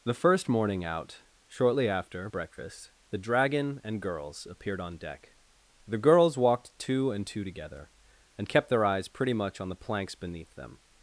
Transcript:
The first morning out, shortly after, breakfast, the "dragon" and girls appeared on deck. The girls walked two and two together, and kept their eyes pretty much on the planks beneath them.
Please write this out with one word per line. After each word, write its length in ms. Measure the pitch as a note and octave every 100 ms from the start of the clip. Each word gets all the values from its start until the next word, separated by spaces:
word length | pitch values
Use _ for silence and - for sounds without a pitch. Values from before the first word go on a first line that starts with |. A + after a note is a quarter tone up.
The 120 | A#2
first 340 | A#2+ E3+ - -
morning 340 | A#2 G#2+ F#2+
out, 340 | E2+ E2 - - _ _ _
shortly 400 | - B2+ C3 A#2
after, 400 | F#2+ - F#2
breakfast, 640 | G2+ F#2+ E2+ - - - - _ _
the 80 | G2+
"dragon" 640 | G#2 A#2+ C3+ D3 C#3+ C#3
and 180 | G#2+ A2
girls 460 | F#2+ E2 D2 - -
appeared 300 | F2+ G2+ F#2+
on 160 | F2
deck. 380 | E2 D#2 C#2+ - _ _ _ _ _
The 120 | - A2
girls 400 | C#3 E3+ E3+ C3
walked 340 | B2 A#2+ - _
two 320 | - C3 C3+
and 160 | G2+ G2
two 160 | G#2+
together, 460 | F#2+ E2+ D2+ C#2 D2 _ _ _ _ -
and 100 | G#2
kept 220 | D3+ -
their 160 | A#2+
eyes 240 | G#2 G2 F#2
pretty 240 | - C3
much 260 | A2+ G2 -
on 80 | F#2
the 80 |
planks 400 | F2+ - G#2+ F#2+
beneath 400 | - F2+ E2+ D#2+
them. 240 | - B1 - _ _